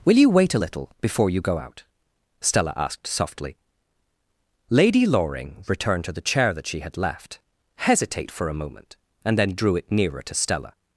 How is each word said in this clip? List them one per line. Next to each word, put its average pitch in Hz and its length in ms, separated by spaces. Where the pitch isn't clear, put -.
"Will 214 140
you 285 120
wait 185 240
a 117 60
little 80 340
before 104 300
you 92 100
go 87 180
out?" 64 260
Stella 85 360
asked - 320
softly. - 500
Lady 214 360
Loring 78 640
returned 95 380
to 90 60
the 78 100
chair 123 320
that 76 140
she 78 140
had - 160
left - 420
hesitate - 540
for - 180
a 76 40
moment 73 440
and 110 140
then 101 160
drew 98 220
it - 160
nearer 87 300
to - 120
Stella. 67 400